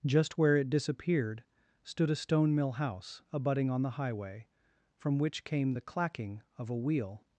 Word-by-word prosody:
Just 155 +4 +3
where 150 -3 +7
it 140 -2 +1
disappeared 140 -5 0 0.4
stood 165 -2 0
a 155 - +3
stone 155 0 +3
mill 140 -3 +1
house 120 -8 -5
abutting 140 -2 +1
on 130 0 0
the 135 0 0
highway, 115 -5 -6 0.5
from 140 -1 0
which 150 -1 -1
came 140 -3 0
the 125 -1 -4
clacking 115 - -4 0.2
of 125 -1 -8
a 120 - -3
wheel. 120 -6 -2
135 Hz, 170 wpm, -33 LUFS, 120-150 Hz, 0.5 s, where